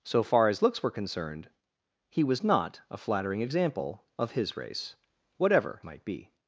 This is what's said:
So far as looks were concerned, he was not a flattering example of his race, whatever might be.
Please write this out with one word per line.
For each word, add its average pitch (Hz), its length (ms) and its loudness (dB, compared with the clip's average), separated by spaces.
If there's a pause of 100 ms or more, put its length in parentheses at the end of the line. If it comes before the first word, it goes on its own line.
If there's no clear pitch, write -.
So 117 200 0
far 113 260 4
as 101 120 0
looks 233 200 2
were 117 100 -2
concerned, 80 580 -6 (600)
he 160 140 0
was 131 200 0
not 151 460 2
a - 80 -8
flattering 98 440 -2
example 127 640 -2 (140)
of 113 140 -2
his 110 260 -4
race, - 380 -12 (420)
whatever 180 460 2
might 78 200 -16
be. - 280 -8 (160)